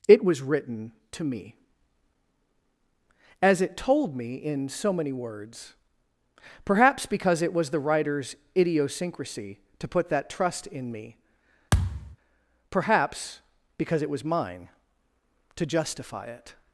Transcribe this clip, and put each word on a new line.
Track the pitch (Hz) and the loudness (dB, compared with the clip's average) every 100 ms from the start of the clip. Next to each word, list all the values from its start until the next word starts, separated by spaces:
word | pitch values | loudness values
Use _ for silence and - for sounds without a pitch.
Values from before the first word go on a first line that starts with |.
| - | 10
It | 233 | 8
was | 190 143 | 8 0
written | 135 147 131 113 110 _ _ | 0 -2 -2 -10 -10 _ _
to | - | -6
me | 156 117 95 _ _ _ _ _ _ _ _ _ _ _ _ _ _ _ _ _ _ _ | -4 -4 -10 _ _ _ _ _ _ _ _ _ _ _ _ _ _ _ _ _ _ _
(as | 185 180 | 4 4
it | 185 - | 2 -2
told | - 294 247 | 2 2 2
me | 127 120 | -4 -8
in | 127 151 143 135 | -6 -4 -4 -4
so | - 214 | -2 -2
many | 180 147 | 0 -2
words), | 131 120 107 110 120 - _ _ _ _ _ _ _ - - | -4 -8 -10 -14 -16 -20 _ _ _ _ _ _ _ -20 -14
perhaps | - 196 262 269 | 0 6 6 4
because | - 202 190 165 | -4 0 2 2
it | 170 | 2
was | 170 147 | 0 0
the | 151 | -2
writer's | 143 156 147 143 127 - _ 185 | 0 0 0 -2 -6 -14 _ 0
idiosyncrasy | 175 160 139 - 175 - 135 - 101 101 _ _ | 2 0 -2 -4 -8 -8 -12 -10 -14 -16 _ _
to | 151 | -4
put | 180 170 | -4 0
that | 147 - | -2 -4
trust | - 180 - - | -2 -2 -2 -12
in | 143 123 | -10 -10
me, | 113 113 - _ _ _ _ _ - - - - - _ _ _ _ _ | -10 -14 -20 _ _ _ _ _ 2 2 -6 -14 -20 _ _ _ _ _
perhaps | 190 180 208 143 - - - _ _ _ - | -2 4 4 4 -4 -14 -16 _ _ _ -8
because | 160 160 | -2 -2
it | 147 | -2
was | 143 | -4
mine | 143 165 104 90 87 _ _ _ _ _ _ _ _ - | -2 -2 -2 -10 -18 _ _ _ _ _ _ _ _ -8
to | 160 | -2
justify | 165 151 - 123 107 113 | -2 -2 -8 -10 -10 -12
it. | 117 - - _ | -16 -20 -20 _